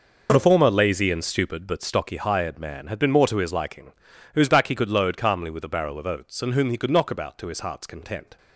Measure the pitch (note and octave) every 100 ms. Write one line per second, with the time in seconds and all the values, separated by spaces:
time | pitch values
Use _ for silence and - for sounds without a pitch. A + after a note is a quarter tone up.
0 | _ _ - C3+ F3 F3+ C#3 G2+ G#2 F#2+
1 | F#2+ E2+ - - F2+ E2 G2 E2 - G2
2 | - D#2+ G#2 G2 E2+ D2+ D#2 C#2+ F2+ G#2+
3 | C#3+ C#3+ C3+ G#2+ E2+ E2+ D2+ - C2+ _
4 | _ - - D3+ C#3 D3+ - A#2+ A2 G#2
5 | F#2 F2 A2 F#2 E2 D#2+ D#2+ E2+ D2+ D2
6 | E2+ D2+ _ - A#2+ B2+ C3 A#2+ B2 E3+
7 | D3+ F#2+ D2 - F2+ D#2+ F#2 D2 - E2
8 | - G2 - - _